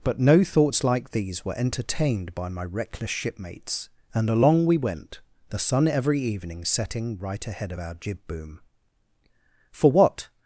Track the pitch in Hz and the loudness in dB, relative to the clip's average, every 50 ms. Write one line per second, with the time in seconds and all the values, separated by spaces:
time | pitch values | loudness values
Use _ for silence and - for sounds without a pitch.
0 | - - - - 127 139 156 180 196 - - 160 151 143 131 - - 127 123 127 | -2 -2 0 4 6 8 8 8 6 4 4 4 4 4 2 0 2 2 0 0
1 | - - - 113 101 95 90 - - 98 - 104 123 127 - - 117 - - - | -2 -4 -4 -4 -4 -4 -8 -8 -6 -6 -4 -2 -2 -2 -2 -4 -6 -6 -2 0
2 | 156 143 117 101 90 87 - - 90 90 90 90 90 90 87 107 107 - - - | 0 0 0 -2 -4 -6 -8 -6 -6 -6 -6 -6 -8 -6 -6 -6 -6 -6 -8 -10
3 | 117 - - - - 117 - 104 95 87 - - - - - - - _ _ _ | -8 -8 -6 -6 -6 -6 -8 -8 -12 -12 -12 -14 -10 -10 -10 -10 -10 _ _ _
4 | _ _ - 113 110 110 113 113 120 147 160 165 170 165 170 156 131 107 85 76 | _ _ -2 0 0 2 4 6 6 6 6 6 4 2 2 2 0 -2 -4 -6
5 | - _ - - - _ _ _ _ _ - 104 - - 127 131 156 160 143 139 | -12 _ -20 -20 -20 _ _ _ _ _ -8 -8 -4 -2 2 2 2 2 2 0
6 | 123 147 147 143 131 117 104 98 90 85 82 85 85 - - - 107 - - 117 | 0 0 0 0 -2 -4 -4 -4 -8 -10 -10 -8 -6 -4 -4 -4 -4 -4 -4 -6
7 | 113 120 110 87 95 95 98 98 - 113 98 - 110 90 90 87 87 85 85 82 | -6 -6 -6 -6 -6 -8 -8 -8 -8 -10 -8 -8 -8 -8 -6 -8 -8 -8 -10 -8
8 | - 104 98 - _ - 85 80 78 78 78 78 - _ _ _ _ _ _ _ | -8 -8 -8 -8 _ -10 -10 -10 -10 -12 -16 -18 -20 _ _ _ _ _ _ _
9 | _ _ _ _ _ _ _ _ _ _ _ _ _ _ - - - 147 131 185 | _ _ _ _ _ _ _ _ _ _ _ _ _ _ -4 4 4 6 8 8
10 | 190 - - - - - _ _ _ | 6 4 4 -4 -18 -18 _ _ _